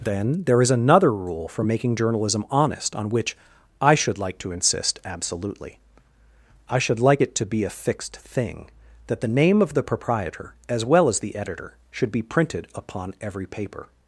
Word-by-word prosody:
Then 115 - -2
there 125 -2 +5
is 125 - +4
another 135 - +6
rule 90 -5 -7
for 115 - -5
making 115 +2 0
journalism 110 -2 0
honest 140 0 +1
on 105 0 -5
which 115 0 -2 0.4
I 145 +2 +7
should 150 -9 +1
like 95 -2 -6
to 95 - -8
insist 90 0 +2
absolutely. - - -7 0.9
I 125 - 0
should 125 -2 0
like 140 +3 +5
it - - +1
to 115 - +1
be 105 +1 -2
a - - -4
fixed - - -6
thing - - -6 0.4
that - - -3
the - - -3
name 160 - +5
of 155 -7 +2
the 140 -3 +1
proprietor - - -4
as 115 -2 -2
well 170 +7 +6
as - - +2
the 105 - -9
editor 100 -1 -9
should - - -3
be 115 - -1
printed 160 +7 -2
upon 95 +1 -10
every 100 -3 -8
paper. 100 -1 -11
115 Hz, 185 wpm, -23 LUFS, 105-135 Hz, 0.9 s, I